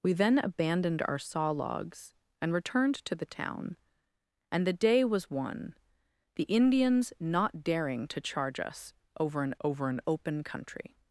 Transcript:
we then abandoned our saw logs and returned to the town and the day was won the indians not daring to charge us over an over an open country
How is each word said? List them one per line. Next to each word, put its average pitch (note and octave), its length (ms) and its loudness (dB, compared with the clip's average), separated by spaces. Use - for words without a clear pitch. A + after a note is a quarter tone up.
we F#3 100 4
then G#3 240 6
abandoned E3+ 680 2
our C#3+ 120 -2
saw D#3 320 -2
logs D3 600 -6
and E3 120 0
returned B3+ 420 0
to - 100 -4
the E3 100 -6
town - 520 -8
and F3+ 140 2
the F#3 80 2
day A3+ 300 4
was A3 260 0
won - 460 -6
the - 80 -2
indians B3+ 760 4
not E3 440 0
daring D3+ 460 0
to - 120 -6
charge C3+ 380 -4
us - 340 -8
over D3 240 0
an C3+ 200 -2
over C#3 260 0
an B2+ 180 -2
open D#3 360 -2
country - 540 -12